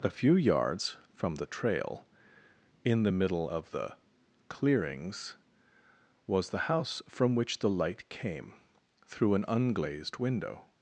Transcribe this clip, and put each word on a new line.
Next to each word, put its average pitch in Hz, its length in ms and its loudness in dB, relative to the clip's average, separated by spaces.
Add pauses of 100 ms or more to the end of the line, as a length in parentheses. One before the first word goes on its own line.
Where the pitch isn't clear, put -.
A 107 60 2
few 139 260 4
yards 85 600 2 (160)
from 85 220 -2
the 76 100 -6
trail, - 600 -4 (760)
in 117 200 4
the 104 80 4
middle 92 400 0
of 82 240 -6
the - 240 -6 (520)
"clearings," 90 880 -2 (920)
was 95 220 0
the - 200 -4
house 160 380 -2
from 123 260 2
which 117 240 0
the 117 100 0
light 90 400 0
came, - 460 -8 (520)
through 104 280 2
an 98 140 2
unglazed 90 720 -2
window. 123 460 -4 (160)